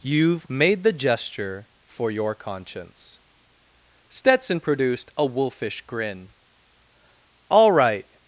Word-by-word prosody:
You've 160 +5 +1
made 170 +9 +2
the 225 - +4
gesture 115 - -3 0.2
for 115 -3 -5
your 110 0 -4
conscience." 95 -4 -12 0.9
Stetson 260 -9 +2
produced 135 -5 -2
a 150 - +2
wolfish 130 -5 -4
grin. 105 -6 -8 1.2
"All 215 +2 +8
right. 105 - +3
130 Hz, 100 wpm, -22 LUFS, 110-165 Hz, 1.2 s, All